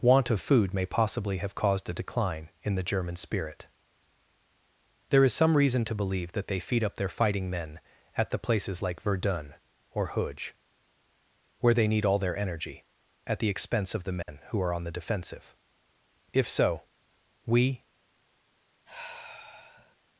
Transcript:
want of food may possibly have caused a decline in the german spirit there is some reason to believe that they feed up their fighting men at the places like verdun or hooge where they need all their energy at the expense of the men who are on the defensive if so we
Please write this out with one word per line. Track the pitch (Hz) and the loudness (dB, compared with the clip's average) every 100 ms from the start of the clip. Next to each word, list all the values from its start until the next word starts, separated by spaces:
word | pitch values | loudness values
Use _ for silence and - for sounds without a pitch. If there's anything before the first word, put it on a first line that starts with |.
want | 120 135 127 | 6 6 4
of | 107 | -2
food | - 135 98 | 4 4 4
may | 95 92 | 0 -2
possibly | - 110 - 101 95 | 0 0 0 -2 -4
have | 98 | -4
caused | - 104 95 - | 0 2 2 -2
a | |
decline | 87 - - 98 80 78 _ | -6 -4 -2 -2 -2 -10 _
in | 104 | -2
the | 95 | -2
german | 90 98 90 | 0 -2 -2
spirit | 87 - 101 78 - - _ _ _ _ _ _ _ _ _ _ _ _ _ _ | -4 -2 -4 -4 -10 -20 _ _ _ _ _ _ _ _ _ _ _ _ _ _
there | 139 | 4
is | 135 | 6
some | - 160 | 4 4
reason | 151 143 123 | 4 4 2
to | 113 | 0
believe | 107 98 95 87 | -2 -2 -2 -2
that | 107 - | -6 -2
they | 98 | -4
feed | - 120 | 0 0
up | 107 | 0
their | - 95 | -2 -4
fighting | - 110 98 92 | 0 0 0 -4
men | 90 78 80 _ _ _ - | -4 -6 -12 _ _ _ -4
at | 110 | -2
the | 104 | -2
places | - 113 - 90 | 0 0 0 -2
like | 92 87 | -4 -2
verdun | 107 95 98 85 71 - _ _ _ | -2 0 0 -2 -6 -16 _ _ _
or | 110 92 | -6 -2
hooge | 113 82 71 - _ _ _ _ _ _ _ _ _ _ _ | -2 -4 -6 -14 _ _ _ _ _ _ _ _ _ _ _
where | 120 | 2
they | 117 107 | 4 2
need | 107 | 2
all | 101 98 | 2 2
their | 92 87 | 0 -2
energy | 101 82 78 69 _ _ _ _ - | -4 -4 -8 -12 _ _ _ _ -6
at | 110 | -2
the | 107 | -2
expense | 95 - 113 98 | -2 -2 -2 0
of | 104 | -2
the | 92 | -4
men | 90 - 73 - | -6 -6 -12 -6
who | 104 | -2
are | 90 | 0
on | 87 | -2
the | 85 | -4
defensive | 85 - 101 - - - _ _ _ _ _ _ _ _ | -6 -4 -4 -4 -8 -16 _ _ _ _ _ _ _ _
if | 135 123 | 0 2
so | - 110 82 _ _ _ _ _ _ | 2 2 0 _ _ _ _ _ _
we | - 120 127 127 _ _ _ _ _ _ _ _ _ _ _ - - - - - - - - - _ _ _ | 0 2 2 -2 _ _ _ _ _ _ _ _ _ _ _ -18 -16 -16 -18 -20 -20 -20 -20 -20 _ _ _